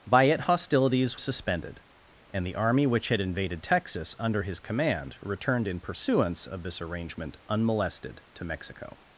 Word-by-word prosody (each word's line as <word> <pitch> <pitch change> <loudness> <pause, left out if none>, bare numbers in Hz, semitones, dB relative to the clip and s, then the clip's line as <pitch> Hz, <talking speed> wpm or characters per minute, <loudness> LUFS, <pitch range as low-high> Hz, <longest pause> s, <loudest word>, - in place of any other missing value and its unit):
By 125 +1 +8
it 155 +2 +4
hostilities 135 -8 +3
suspended, - - -1 0.5
and 95 -2 -4
the 90 - -5
army 115 +9 +3
which 120 -4 +2
had 115 -4 +3
invaded 95 -3 -3
Texas 180 - +2
under 110 -3 0
his 95 -4 -4
command - - -2
returned 115 +4 -1
in 90 -2 -4
pursuance 85 +1 +1
of 95 -2 -9
this 85 0 -3
arrangement 85 -1 -8
unmolested 110 0 -1
to - - -10
Mexico. - - -8
110 Hz, 150 wpm, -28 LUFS, 90-130 Hz, 0.5 s, By